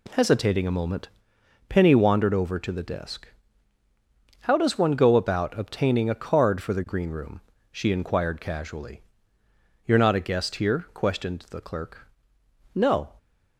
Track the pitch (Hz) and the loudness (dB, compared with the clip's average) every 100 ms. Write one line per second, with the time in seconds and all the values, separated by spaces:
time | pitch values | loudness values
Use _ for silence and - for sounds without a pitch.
0 | - - 240 139 107 98 90 90 85 95 | -4 -2 2 2 2 0 -2 -2 -4 -6
1 | - _ _ _ _ _ _ 196 185 131 | -10 _ _ _ _ _ _ 4 6 6
2 | 104 104 104 98 90 90 - 90 85 90 | 6 4 0 0 -2 -6 -6 -8 -8 -10
3 | - - - _ _ _ _ _ _ _ | -12 -18 -18 _ _ _ _ _ _ _
4 | _ _ _ _ - 294 320 - 165 139 | _ _ _ _ 0 2 0 0 0 4
5 | 127 117 104 90 87 107 104 - 135 120 | 6 6 2 -2 -4 -6 -10 -2 0 2
6 | 110 110 - 156 117 95 - 95 92 95 | 0 -4 0 2 2 0 -4 -4 -4 -6
7 | 85 80 71 - _ _ _ - 110 92 | -6 -8 -10 -16 _ _ _ -4 -2 0
8 | 87 95 85 80 - 78 78 78 69 - | 0 -2 -2 -6 -8 -8 -10 -12 -14 -16
9 | _ _ _ _ _ _ _ _ - 113 | _ _ _ _ _ _ _ _ 2 4
10 | 110 98 85 92 - - 104 139 - - | 4 2 -2 -4 -6 -2 -2 -2 -6 -2
11 | 104 92 92 87 - - - 82 82 - | -2 -2 -8 -10 -12 -16 -10 -10 -10 -16
12 | - _ _ _ _ _ _ 180 262 85 | -20 _ _ _ _ _ _ -2 0 0
13 | 76 - _ _ _ | -4 -18 _ _ _